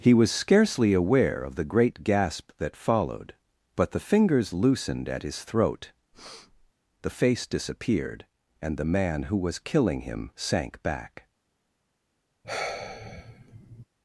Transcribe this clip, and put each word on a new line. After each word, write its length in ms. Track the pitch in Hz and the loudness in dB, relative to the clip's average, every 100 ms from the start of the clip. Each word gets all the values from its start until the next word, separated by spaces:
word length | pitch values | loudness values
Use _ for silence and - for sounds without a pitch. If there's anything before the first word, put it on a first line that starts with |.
He 140 | 123 | 8
was 160 | 117 110 | 8 6
scarcely 640 | - - 196 220 - 110 | 2 4 4 4 2 4
aware 500 | 95 87 135 85 64 | 4 4 2 2 0
of 100 | 65 | -8
the 180 | 67 76 | -6 0
great 320 | 107 120 - | 2 2 0
gasp 460 | 80 101 92 - - _ | 0 2 2 -4 -16 _
that 180 | 76 | -8
followed, 600 | - - 113 73 53 - - _ _ _ | -6 -2 0 -2 -8 -14 -20 _ _ _
but 160 | - 87 | -2 0
the 80 | - | -2
fingers 520 | - 208 208 139 101 | 2 4 4 2 0
loosened 560 | 87 123 135 - 64 65 | 0 0 0 -4 -6 -6
at 140 | 65 | -6
his 220 | 76 - | -8 -10
throat, 480 | - 113 92 60 - _ _ - - - - _ _ _ _ _ | -4 0 0 -2 -16 _ _ -20 -20 -20 -20 _ _ _ _ _
the 80 | - | -8
face 360 | - 127 120 - | 0 0 0 -4
disappeared, 800 | 80 - - - 98 64 57 - _ _ _ | -6 -6 -8 -2 -2 -2 -12 -20 _ _ _
and 160 | 80 71 | -6 -4
the 80 | 78 | 0
man 380 | 95 92 76 | 0 0 -2
who 120 | 71 104 | -2 -2
was 240 | 87 82 | -2 -6
killing 420 | - 160 107 67 | -2 0 2 -2
him 300 | 62 55 55 - | -6 -10 -10 -10
sank 460 | - 95 60 - | -4 -4 -4 -6
back. 440 | - 69 57 - _ _ _ _ _ _ _ _ _ _ _ _ - - - - - - - - - - - - - - - _ | -6 -6 -10 -20 _ _ _ _ _ _ _ _ _ _ _ _ -10 -8 -6 -8 -12 -14 -16 -16 -18 -20 -20 -20 -20 -20 -20 _